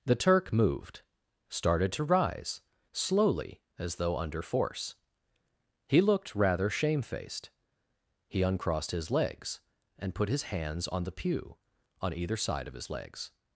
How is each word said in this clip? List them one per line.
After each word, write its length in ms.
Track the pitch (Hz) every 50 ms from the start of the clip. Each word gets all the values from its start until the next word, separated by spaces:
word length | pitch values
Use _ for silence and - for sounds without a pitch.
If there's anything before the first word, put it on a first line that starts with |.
| _
The 120 | - 123
Turk 360 | - - 185 185 190 185 -
moved, 520 | - 110 110 85 69 - - - - - _ _ _ _ _ _ _ _ _
started 440 | _ - - - 85 85 82 90 98
to 120 | - - 151
rise, 580 | 147 180 185 156 90 - - - - - - _ _ _ _ _ _
slowly, 680 | _ - - - 185 202 220 190 110 - - - - _ _ _ _
as 180 | - 87 87 -
though 220 | - 85 85 87
under 240 | 67 85 80 73 80
force. 540 | - - - 131 101 - - - - - - _ _ _ _ _ _ _ _ _ _ _ _ _ _ _ _ _ _
He 140 | _ 131 156
looked 320 | 196 208 - 95 - - -
rather 380 | 101 104 95 90 85 95 107
shamefaced. 800 | - - - 151 156 147 123 - - 57 - - - - - - _ _ _ _ _ _ _ _ _ _ _ _ _ _ _
He 140 | _ - 95
uncrossed 500 | 92 92 95 92 - 90 80 78 - -
his 200 | - 85 80 -
legs 480 | 113 156 143 - 50 - - - - - _ _ _ _ _ _ _ -
and 160 | 98 95 -
put 140 | - 104 95
his 140 | 123 143 -
hands 440 | - 104 87 78 76 78 85 90
on 160 | - - 92 87
the 80 | 85
pew, 460 | - - - 180 165 - - - - _ _ _ _ _ _ _ _ _
on 140 | - 92 78
either 220 | 85 87 85 110
side 300 | 107 - - 85 71 64
of 60 | 65 64
his 160 | 62 - -
legs. 420 | 71 60 50 50 - - - - _ _ _ _ _